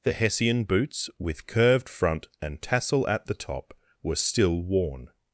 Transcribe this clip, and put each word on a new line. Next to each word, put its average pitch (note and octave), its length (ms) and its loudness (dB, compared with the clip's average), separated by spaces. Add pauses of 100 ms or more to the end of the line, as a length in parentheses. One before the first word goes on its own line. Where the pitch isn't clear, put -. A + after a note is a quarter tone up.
The - 100 0
Hessian A#2 500 2
boots G#2 540 0
with E2 280 -6
curved B2 420 4
front D#2+ 400 -2 (120)
and D2 220 -8
tassel B2+ 440 -2
at - 200 -4
the - 80 -4
top - 400 -10 (280)
were D#2 140 -2
still F2 460 2
worn. E2+ 480 -2 (240)